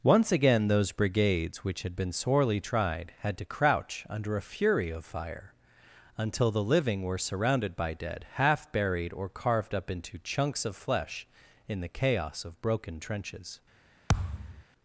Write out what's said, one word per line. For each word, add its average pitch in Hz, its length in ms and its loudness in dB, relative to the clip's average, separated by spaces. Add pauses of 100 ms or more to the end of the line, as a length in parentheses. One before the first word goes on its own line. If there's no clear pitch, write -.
Once 202 280 6
again 127 360 6
those 104 240 4
brigades, 95 720 2
which 92 200 -4
had 90 120 -6
been 92 160 -2
sorely 123 480 2
tried, 85 600 -2
had 104 180 -4
to 98 80 -8
crouch - 640 0
under 107 260 -4
a 101 60 0
fury 180 480 0
of 80 160 -8
fire, 82 480 -8 (640)
until 110 320 2
the 104 140 2
living 113 400 2
were 92 160 -2
surrounded 107 560 0
by 82 180 -2
dead, 82 400 -8
half 143 380 0
buried 92 420 0
or 95 160 -6
carved 113 460 -2
up 98 160 -4
into 87 260 -8
chunks - 480 -2
of 104 100 -4
flesh - 520 -4 (400)
in 98 140 -4
the 87 60 -4
chaos 101 580 -2
of 82 180 -14
broken 110 360 -2
trenches. 95 600 -8 (1300)